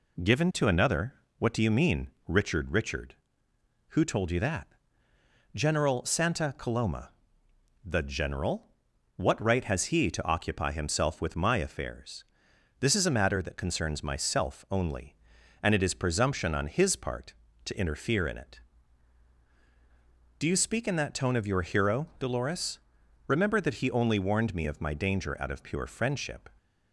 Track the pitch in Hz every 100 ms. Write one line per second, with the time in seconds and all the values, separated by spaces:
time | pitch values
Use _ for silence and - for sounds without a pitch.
0 | _ - 90 123 175 - 120 87 131 78
1 | 113 _ _ _ 117 - 110 110 165 76
2 | 65 _ - 85 - 85 67 92 - 62
3 | 60 - _ _ _ _ _ _ _ -
4 | 160 107 90 87 120 151 - _ _ _
5 | _ _ _ _ _ 104 147 151 143 123
6 | - - 165 170 151 - - 117 113 64
7 | - _ _ _ _ _ _ _ 90 87
8 | 71 69 71 69 95 202 - _ _ _
9 | _ - 98 - 110 123 - 95 - 170
10 | 101 - 85 82 - - 71 76 73 -
11 | 78 - 80 82 98 120 67 - 64 62
12 | - - - _ _ _ _ _ 135 208
13 | 180 123 95 98 85 - 90 - 80 73
14 | 76 69 - 139 71 - - 95 87 65
15 | 69 _ _ - - _ 104 104 92 -
16 | 92 85 90 - 87 73 71 - 190 -
17 | - 62 - _ _ _ - - 87 73
18 | - 110 78 58 65 - - _ _ _
19 | _ _ _ _ _ _ _ _ _ _
20 | _ _ _ _ 147 185 - 226 226 170
21 | 147 - 127 123 101 92 85 104 98 120
22 | 160 - 131 123 127 180 - - _ _
23 | _ _ - 143 208 220 160 113 131 120
24 | 117 107 95 104 113 90 78 73 76 76
25 | 98 98 - 69 67 69 - 71 62 -
26 | 120 143 - - - - _ _ _